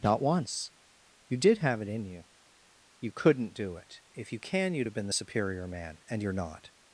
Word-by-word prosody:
"Not 110 +3 +5
once. 145 0 +1 0.6
You 125 - -1
did 210 - +8
have 130 -8 +2
it 105 - -5
in 110 +1 -4
you. 90 -3 -13 0.7
You 115 - -5
couldn't 130 - +4
do 95 -5 -6
it. - - -17
If - - -11
you 115 - -6
can 190 -2 +1
you'd 125 -6 0
have 110 - -5
been 110 -2 -4
the 100 - -2
superior 95 -3 -1
man, 85 -2 -10
and 110 -3 -3
you're 100 -2 -1
not." 85 -5 -7
110 Hz, 210 wpm, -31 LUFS, 95-130 Hz, 0.7 s, did